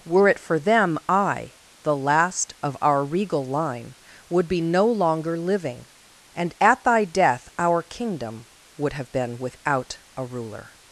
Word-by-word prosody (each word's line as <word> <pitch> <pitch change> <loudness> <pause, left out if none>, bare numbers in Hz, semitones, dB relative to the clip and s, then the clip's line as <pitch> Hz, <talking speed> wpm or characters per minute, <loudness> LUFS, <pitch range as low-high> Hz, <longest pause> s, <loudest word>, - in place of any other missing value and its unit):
Were 190 +4 +5
it 195 - +4
for 165 -1 -1
them 200 -2 +3
I, 190 +1 +1 0.3
the 150 -1 +1
last 155 +6 +2
of 145 -2 -4
our 140 -1 +3
regal 170 -2 -2
line, 130 -3 -5 0.3
would 175 0 +1
be 180 -1 -1
no 175 +4 +3
longer 165 -7 +1
living, 170 -6 -4 0.5
and 175 -2 -5
at 250 - +6
thy 230 -4 +4
death 165 -9 +2
our 170 -1 +2
kingdom 135 - -8 0.3
would 145 -1 -3
have 135 -3 -10
been 125 -3 -4
without 130 +1 -4 0.2
a 130 - -7
ruler." 120 -4 -12
160 Hz, 155 wpm, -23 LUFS, 135-185 Hz, 0.5 s, at